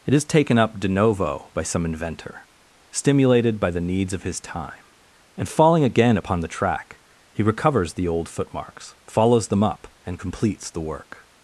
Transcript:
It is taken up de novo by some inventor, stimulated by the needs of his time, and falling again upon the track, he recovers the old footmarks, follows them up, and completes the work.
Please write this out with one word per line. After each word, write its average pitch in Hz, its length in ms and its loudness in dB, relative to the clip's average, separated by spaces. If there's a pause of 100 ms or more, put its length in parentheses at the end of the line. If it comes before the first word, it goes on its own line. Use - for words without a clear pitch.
It 120 100 2
is 147 100 2
taken 139 320 2
up 110 220 2
de 101 80 -2
novo 95 640 0
by 82 80 -4
some 85 240 -2
inventor, 80 640 -10 (420)
stimulated 123 680 2
by 98 100 0
the 87 120 -4
needs 92 320 -2
of 90 100 -8
his 87 160 -8
time, - 440 -12 (540)
and 110 100 -6
falling 160 360 4
again 117 340 4
upon 90 240 -2
the 80 80 -4
track, - 540 -6 (320)
he 110 100 -2
recovers 110 500 0
the 90 140 -4
old 82 220 -2
footmarks, - 680 -12 (120)
follows 113 400 2
them 101 160 2
up, - 240 -4 (180)
and 87 140 -10
completes - 520 -4
the 85 120 -8
work. - 480 -12 (140)